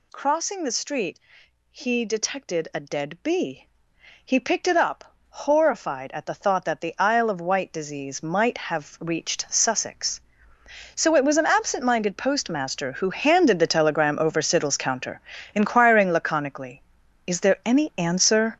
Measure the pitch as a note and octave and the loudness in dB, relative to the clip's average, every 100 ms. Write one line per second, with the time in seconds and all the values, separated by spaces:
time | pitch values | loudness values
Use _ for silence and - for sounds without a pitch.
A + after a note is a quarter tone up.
0 | _ - C#4 D#4+ - G4 D4 - - C#4+ | _ -4 -2 -2 -4 -6 -4 -4 -4 -4
1 | F3+ - _ - _ _ _ - B3 A#3+ | -4 -8 _ -20 _ _ _ -10 -4 -4
2 | A3 A3 - C#4 - E3+ D#3+ D#3+ C#3+ D3 | -2 -4 -4 -8 -4 -4 -4 -10 -6 -6
3 | D3 E3+ D4+ F4+ F3 C3+ _ _ _ _ | -6 -6 -4 -2 -4 -8 _ _ _ _
4 | - - - B3+ - E4+ F#4 E4+ F#3 - | -20 -20 -2 -2 0 -2 2 2 2 -4
5 | - _ _ - - D4+ D#4+ A3+ E3+ C3+ | -18 _ _ -8 2 4 4 0 -6 -8
6 | C3+ D3+ D#3+ D#3 G3+ F#3+ F3 D#3+ E3+ - | -8 -10 -8 -2 0 0 -2 -4 -6 0
7 | G3 A#3 A3+ F3+ E3+ F#3+ - E3 D3 C#3+ | 2 2 2 -2 0 -2 -2 -8 -8 -8
8 | C#3 C3+ D#3 F#3 A#3+ A#3 - E3 C#3+ - | -10 -8 -4 0 0 -2 -6 -6 -8 -12
9 | E3+ E3 - - - - - G#3 - - | -6 -6 -6 -8 -4 0 0 -2 -6 -8
10 | - - _ _ _ _ - - - - | -8 -8 _ _ _ _ -20 -20 -16 -2
11 | E4 D#4 C4+ D4+ D4+ G4 G#4+ F4+ B3 A#3+ | 2 4 4 2 2 0 0 -4 0 0
12 | G#3 F#3 C4 C#4+ - D#3 C3+ - C3+ - | -2 -2 -2 -2 -4 -6 -6 -6 -8 -4
13 | F#3+ - C#4+ F4 E4+ - E3 E3 D#3 D3+ | -4 0 4 6 6 4 4 4 2 4
14 | D3+ D3 D#3 D#3 D3 E3+ D3 - C#3 B2+ | 0 2 0 0 0 0 0 -4 -4 -4
15 | A#2+ - - - - G#3 G#3 A#3+ A#3+ A3 | -6 -12 -16 -20 -6 -2 2 6 6 6
16 | F#3+ E3 - D#3 C#3+ - B2+ B2+ _ _ | 4 2 0 -4 -4 -10 -16 -16 _ _
17 | _ _ - F3 G3 - A3+ C4 D4+ - | _ _ -8 0 2 2 2 2 2 -2
18 | E3+ F3+ - A3 A3 | -2 2 4 4 2